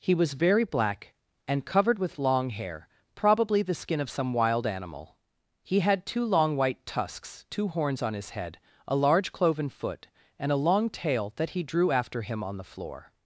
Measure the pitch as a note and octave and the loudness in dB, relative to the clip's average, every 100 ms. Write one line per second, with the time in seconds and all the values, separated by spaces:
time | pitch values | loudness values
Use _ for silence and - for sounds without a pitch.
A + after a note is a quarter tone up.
0 | - E3+ D#3+ C3+ E3+ G#3 A#3 C3+ G#2+ G2+ | 2 2 2 2 2 4 2 2 0 -2
1 | - _ _ _ - C#3 - G3 G3+ G#3+ | -12 _ _ _ -4 -4 2 2 4 0
2 | F#3 - C3+ C3 B2+ G#2+ F#2+ D#2+ - _ | -2 0 2 2 0 -4 -8 -10 -14 _
3 | _ - G#3 G#3+ A3 G#3 F3+ E3+ - D#3 | _ 0 2 4 4 2 0 -4 -2 -2
4 | C#3 - B2+ A#2+ A2+ A#2 A#2 F#2+ F2+ C#2+ | -2 -4 -2 2 2 2 -2 -4 -8 -12
5 | D#2+ _ _ _ _ _ - G3 F#3 G3 | -14 _ _ _ _ _ -2 0 2 0
6 | - A#3+ A#3+ F3+ D#3 C#3+ C3+ - - - | -2 -4 2 2 2 2 0 -2 -6 -4
7 | F2+ - - - _ - G#3 E3 D3 C3+ | -4 -8 -16 -18 _ -4 -4 -2 -2 -2
8 | A#2 G#2+ - A2 E2+ - _ _ - C#3 | -2 -4 -8 -8 -8 -10 _ _ -2 2
9 | C#3 E3+ F#3+ - E3+ D#3 C#3+ - G#2+ E2 | 4 4 0 0 0 2 -4 -4 -6 -6
10 | - _ _ _ C#3+ C#3+ D#3 G3 A3+ - | -14 _ _ _ -2 2 2 2 0 -4
11 | E3 B2 G#2 - D#3+ F#3 D3+ E3+ F3+ C3 | -2 -2 -2 -4 -4 -4 -2 0 2 2
12 | A#2+ A#2+ A2 A2 G2 G2 F2+ - E2+ C2+ | 0 -6 -4 -6 -4 -8 -10 -10 -8 -10
13 | - _ | -16 _